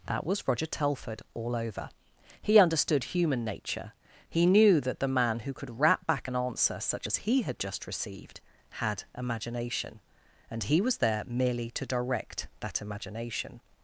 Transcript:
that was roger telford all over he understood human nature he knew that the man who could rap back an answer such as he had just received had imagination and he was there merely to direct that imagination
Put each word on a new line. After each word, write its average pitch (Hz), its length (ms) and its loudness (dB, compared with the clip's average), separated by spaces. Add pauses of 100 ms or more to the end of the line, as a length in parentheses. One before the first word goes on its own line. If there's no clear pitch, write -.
that 113 180 -2
was 196 220 -2
roger 127 180 0
telford 143 560 -2 (120)
all 120 220 -2
over 117 340 -4 (520)
he 214 180 6
understood 165 440 4
human 151 400 0
nature - 500 -6 (360)
he 170 160 4
knew 190 360 8
that 123 180 -2
the 139 80 0
man 123 340 0
who 131 120 -6
could 120 260 -10
rap 160 280 2
back 135 240 -2
an 127 80 -4
answer 123 460 -2
such - 260 -4
as - 100 -2
he 247 260 0
had 147 160 -4
just - 280 -6
received - 540 -10 (300)
had - 340 -4 (120)
imagination 120 840 -6 (500)
and 113 140 -4
he 143 160 4
was 240 160 0
there 110 300 0
merely 120 440 0
to - 160 -6
direct 123 600 -4 (120)
that 110 200 -6
imagination 107 800 -8 (240)